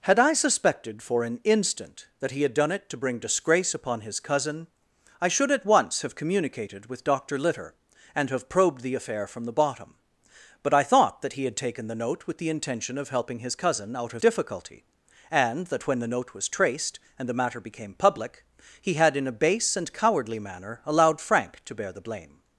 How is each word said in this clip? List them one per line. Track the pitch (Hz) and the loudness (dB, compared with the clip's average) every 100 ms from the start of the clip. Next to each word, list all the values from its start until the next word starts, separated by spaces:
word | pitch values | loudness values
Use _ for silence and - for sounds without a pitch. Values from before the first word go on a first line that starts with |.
"Had | - 208 | 4 6
I | 277 | 6
suspected | 311 294 - - - 113 107 | 4 2 2 2 0 -10 -14
for | - 120 | -2 0
an | 117 120 | 0 -2
instant | 214 220 196 - 87 - - _ | 2 2 2 -4 -10 -16 -20 _
that | 139 | -6
he | 139 | -2
had | 143 | 0
done | 120 151 | 2 0
it | 196 _ | -2 _
to | 127 | -6
bring | 131 120 | -4 -4
disgrace | 113 - - 170 180 | -4 -4 2 2 2
upon | - 131 117 | -6 -6 -6
his | 107 - | -6 -10
cousin, | - 143 143 156 165 _ _ _ _ _ | -2 -2 -2 -8 -14 _ _ _ _ _
I | 180 | -2
should | - 277 | 0 0
at | 277 196 | 0 4
once | 208 120 - | 4 4 -6
have | 139 - | -6 -6
communicated | 156 196 143 - 104 98 113 | -2 -2 -2 -6 -10 -12 -12
with | 127 | -6
Doctor | - 135 - 139 | 0 0 0 -2
Litter, | 165 143 - _ _ _ _ - | -2 -2 -10 _ _ _ _ -4
and | 139 | -2
have | 127 - | -2 0
probed | 180 185 131 | 4 4 2
the | 127 | -6
affair | 123 - 107 101 | -6 -4 -6 -6
from | 123 | -8
the | 117 | -4
bottom; | 117 147 - 101 _ _ _ _ - - _ | 2 2 0 -16 _ _ _ _ -20 -20 _
but | 143 | 4
I | 143 | 4
thought | 135 262 127 - | 6 6 6 0
that | 135 | -8
he | 139 | -4
had | 131 - | -4 -2
taken | 123 117 110 | -6 -6 -8
the | 113 | -4
note | 117 170 - | -4 -4 -6
with | 160 | -6
the | 160 | -4
intention | 156 143 117 - 131 | -4 -4 -6 -6 -8
of | 139 | -4
helping | 131 117 120 | -4 -4 -8
his | 120 - | -8 -2
cousin | 180 120 101 | -2 -2 -6
out | 127 117 | -8 -8
of | 117 | 2
difficulty, | 226 220 - 95 - - _ _ _ _ _ | 2 2 -6 -8 -12 -20 _ _ _ _ _
and | 156 120 135 180 | 2 2 0 -4
that | 127 - | -4 -2
when | 127 | -2
the | 117 | -2
note | 123 123 | -4 -6
was | 98 - | -10 -10
traced, | - 175 139 - - _ - | 0 0 0 -8 -10 _ -10
and | 123 | -6
the | 123 | -2
matter | 123 117 | -2 -4
became | 110 - 104 | -14 -14 -16
public, | 95 196 113 113 - _ _ - - | 2 2 2 -10 -12 _ _ -20 -8
he | - 156 | -4 4
had | 160 139 | 4 4
in | 135 | -4
a | 110 | 2
base | 156 220 - 196 | 2 2 0 -2
and | 165 | -6
cowardly | - 220 180 113 110 | 2 2 2 -2 -8
manner | 101 90 98 117 - | -8 -12 -12 -10 0
allowed | 156 160 156 | 4 4 4
Frank | - 196 95 - | 2 0 0 -14
to | - 113 | -14 -8
bear | 98 | -8
the | 92 | -8
blame. | 113 107 76 71 _ | -10 -10 -12 _ _